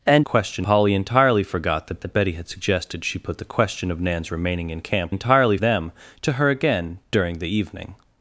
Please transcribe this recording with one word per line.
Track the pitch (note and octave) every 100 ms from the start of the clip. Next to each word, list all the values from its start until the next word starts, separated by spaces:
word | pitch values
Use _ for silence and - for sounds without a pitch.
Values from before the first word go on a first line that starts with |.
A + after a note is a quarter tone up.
| -
And | D3
question | D3 A#2 G2 -
Polly | F#2 G#2 G#2
entirely | G2 F#2+ B2 C3+ G#2+
forgot | F#2+ F2+ E2+ D#2 -
that | F2
that | F#2
Betty | G#2 G2
had | E2 E2+
suggested | - - F2+ - E2
she | - -
put | - -
the |
question | - - G#2 - F#2
of | E2+
Nan's | F2+ E2+ E2+
remaining | E2+ F2 F2 E2
in | E2
camp | - G#2 E2+
entirely | F#2+ A#2+ C3+ B2 G2
them | A2 G#2 D#2+ - - -
to | -
her | C3 C#3+
again | C3+ D#3+ G#2+ E2+ F2+ _
during | A2 F2 E2+
the | E2+
evening. | G#2 G2 - - F#2+ _ _